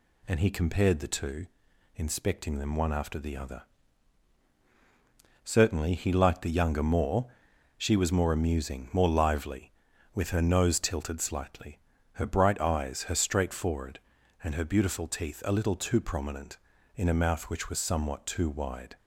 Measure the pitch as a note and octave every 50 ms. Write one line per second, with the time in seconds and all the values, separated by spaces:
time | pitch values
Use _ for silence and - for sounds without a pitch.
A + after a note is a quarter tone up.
0 | _ _ _ _ - - F#2 D2+ G2+ F#2+ - - F2+ D#2+ - G2+ G2+ F#2+ F2 C#2+
1 | D2 - - - - C#2+ C#2 D#2 F#2 - _ _ _ _ _ _ _ _ _ -
2 | E2 D#2 - - - G2+ F2+ - - D#2+ D2+ C#2 C#2+ D2 D2+ D#2 D#2+ D#2+ D2 D2
3 | C#2+ - - D#2+ C#2+ D2+ C#2 C2+ C#2 C2 B1+ A#1+ - _ _ _ _ _ _ _
4 | _ _ _ _ _ _ _ _ _ _ _ _ _ _ _ _ _ _ _ _
5 | _ _ _ _ - _ _ _ _ - - A2+ A2+ A2 - D#2 D2+ F2 F2+ -
6 | - F#2+ F2+ F#2 F#2 F2+ E2+ - - F2 D#2+ F2 E2+ E2 D2+ D2 D2 D#2 E2+ E2+
7 | D2 C#2 E2+ A#2 B2+ - - _ _ _ _ _ _ _ _ _ - - A2 G2
8 | F#2 E2+ F#2 F2+ E2+ E2 D#2+ D#2 D#2+ E2 E2+ E2 D2 - D2 C2 B1+ - - F#2
9 | F#2 E2+ D#2+ D#2+ D#2 D#2 D2+ C#2+ C#2 D2 C2+ B1+ - _ _ _ _ _ _ _
10 | _ _ _ G2+ E2+ - - E2+ E2 E2+ F2+ F#2 F2+ F2 E2 - - - F#2 D#2
11 | - - E2 D#2 - - D#2+ C#2+ C2+ - - - - D2 C#2+ _ _ _ _ _
12 | _ _ _ - - D2 - G2 F#2 G2 G#2 - D2+ E2 D#2+ D2+ C#2 C2 B1+ -
13 | - - F2 - - - - G2+ F#2 E2+ - - - F#2 D#2 C#2 C2 C2+ C2 -
14 | _ _ _ _ _ _ _ _ - E2+ D2 D#2+ E2 D#2 G2 G#2 G2 F#2 - -
15 | E2+ D#2 - - F2+ D#2 C#2+ - - G2+ G2+ G#2 G#2+ A2 F#2 - - - A#2+ A2+
16 | - - - D2+ C#2+ C#2+ C#2 C#2 C#2+ - - _ _ _ _ _ _ _ _ -
17 | F#2 F2 E2 E2 E2+ E2 E2 - - - E2+ - - - E2 - - - F#2 D#2
18 | D2+ D2 C#2+ - _ - - - F2 D#2 C#2 D2+ C#2+ C2 B1 B1+ B1 A#1+ - _
19 | _